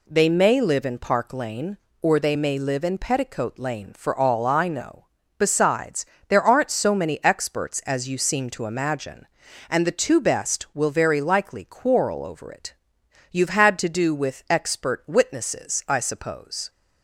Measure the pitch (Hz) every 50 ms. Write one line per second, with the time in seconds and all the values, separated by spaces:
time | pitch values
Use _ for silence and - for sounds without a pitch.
0 | _ _ 156 156 160 160 170 175 185 208 240 277 247 175 143 135 131 131 123 120
1 | - - 135 120 - _ - 131 120 110 107 117 147 190 208 _ _ _ _ _
2 | - 160 156 151 147 147 147 147 151 147 139 139 139 143 139 139 165 175 190 190
3 | - - 247 262 269 - - - 127 107 _ - 127 131 120 107 101 - - -
4 | - 147 - - 135 131 120 113 117 123 139 156 175 180 156 123 - - - -
5 | _ _ _ _ _ _ _ _ 208 190 - - 208 160 127 110 - - - -
6 | - _ _ _ _ _ 196 202 - 214 240 285 294 - - - - 208 208 196
7 | 170 156 143 - - 165 196 - - - - 110 85 73 - - - - 135 131
8 | 123 131 135 131 - - 160 135 131 120 - - 117 107 110 127 139 151 156 139
9 | - - - - - _ _ _ _ - - - - - 160 175 175 170 - -
10 | - - 311 339 226 180 135 104 - - - - - _ _ 147 151 151 139 165
11 | 160 160 151 147 143 165 185 202 196 - - 104 87 _ - - - 247 262 214
12 | 147 110 82 69 69 90 82 - - - - - - - _ _ _ _ _ _
13 | _ _ _ - _ _ - 175 180 170 180 214 208 208 196 170 - 170 160 180
14 | 175 165 151 143 139 131 - - _ _ 170 156 - - - - - 135 120 -
15 | _ - 156 240 254 - - 123 - - - - - - - - - - 139 123
16 | - - - - - 113 82 - - _ - - - - _ _ _ _ _ _